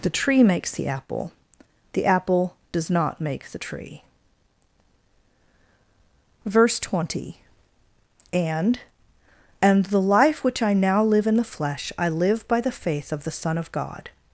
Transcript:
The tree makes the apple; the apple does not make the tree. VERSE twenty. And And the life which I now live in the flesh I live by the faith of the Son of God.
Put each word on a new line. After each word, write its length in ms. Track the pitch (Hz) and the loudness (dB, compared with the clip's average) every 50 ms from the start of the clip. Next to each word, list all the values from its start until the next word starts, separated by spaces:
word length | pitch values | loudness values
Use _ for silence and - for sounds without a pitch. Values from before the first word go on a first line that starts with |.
The 80 | - 180 | -4 -4
tree 320 | - - - 277 269 262 | -4 -2 0 2 4 6
makes 300 | 247 202 190 - - - | 6 6 4 0 -4 -6
the 160 | - - 139 | -6 -4 -4
apple; 440 | 139 135 131 _ - - 57 - 170 _ _ _ _ _ _ - _ _ _ _ _ | -4 -6 -6 _ -8 -8 -8 -8 -8 _ _ _ _ _ _ -20 _ _ _ _ _
the 140 | - 196 - | -4 -2 2
apple 500 | 196 190 185 - - 185 180 180 175 _ _ _ _ | 2 2 2 2 2 2 2 0 -2 _ _ _ _
does 180 | - 170 160 - | -6 -6 -2 0
not 300 | 180 175 160 143 - - | 0 0 0 -2 -4 -6
make 320 | 160 151 135 - - - | -6 -6 -6 -8 -10 -14
the 80 | - - | -14 -12
tree. 440 | - - - - - - - - _ _ _ _ _ _ _ _ _ _ _ _ _ _ _ _ _ _ _ _ _ _ _ _ _ _ _ _ _ _ _ _ _ _ _ _ _ _ _ _ _ _ _ _ _ _ _ _ _ | -10 -10 -10 -12 -12 -14 -16 -18 _ _ _ _ _ _ _ _ _ _ _ _ _ _ _ _ _ _ _ _ _ _ _ _ _ _ _ _ _ _ _ _ _ _ _ _ _ _ _ _ _ _ _ _ _ _ _ _ _
VERSE 340 | 214 190 220 233 233 - - | 2 4 4 4 4 2 -4
twenty. 600 | - - - 175 170 - - 147 - - - _ _ _ _ _ _ _ _ _ _ _ _ _ _ _ _ _ _ _ | -6 -4 -4 -4 -4 -4 -6 -8 -8 -8 -14 _ _ _ _ _ _ _ _ _ _ _ _ _ _ _ _ _ _ _
And 500 | - 180 170 160 160 156 175 214 247 - - _ _ _ _ _ _ _ _ _ _ _ _ _ _ _ | -4 -2 -2 -2 -2 -2 0 -2 -2 -2 -6 _ _ _ _ _ _ _ _ _ _ _ _ _ _ _
And 240 | - 202 196 196 185 | 4 4 4 4 2
the 140 | 196 202 196 | 2 0 0
life 440 | 190 196 202 208 262 311 302 - | 2 4 6 6 6 4 4 2
which 180 | - 254 247 - | -2 -2 0 0
I 120 | 233 208 | 0 0
now 300 | 202 190 190 190 190 208 220 | 2 2 2 2 2 2 2
live 220 | 220 214 214 208 | 4 2 2 4
in 100 | 220 220 | 2 2
the 140 | 226 233 - | 2 0 -2
flesh 420 | - - 156 147 143 - - - - | -6 -6 -4 -4 -4 -6 -10 -12 -6
I 120 | - 175 170 | -2 -2 -2
live 360 | 160 165 175 190 220 226 - - | 0 0 0 0 0 -2 0 -2
by 100 | 240 233 | -2 0
the 140 | 233 262 | 0 -4
faith 400 | - - - 180 151 147 - - | -6 -4 -4 -4 -4 -4 -4 -6
of 100 | 156 143 | -8 -6
the 80 | - 160 | -6 -8
Son 260 | - - - 165 160 | -10 -6 -4 -4 -2
of 140 | 165 160 - | -4 -6 -6
God. 380 | - 147 135 135 - - - - _ _ _ _ | -6 -6 -6 -6 -10 -14 -16 -20 _ _ _ _